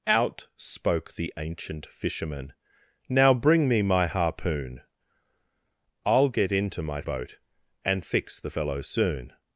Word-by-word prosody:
Out - - +2
spoke - - -2
the 85 - -5
ancient 80 -1 -7
fisherman, 70 -4 -6 0.5
"Now 135 0 +7
bring 150 +4 +5
me 115 -5 +4
my 95 -3 +3
harpoon! 80 -8 -2 1.2
I'll 140 +1 +5
get 100 -6 +1
into 100 -3 0
my 75 -2 -5
boat, 65 -3 -6 0.4
and 95 -1 0
fix - - -2
the - - -7
fellow 70 0 -3
soon." 60 - -1
85 Hz, 125 wpm, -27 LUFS, 75-105 Hz, 1.2 s, Now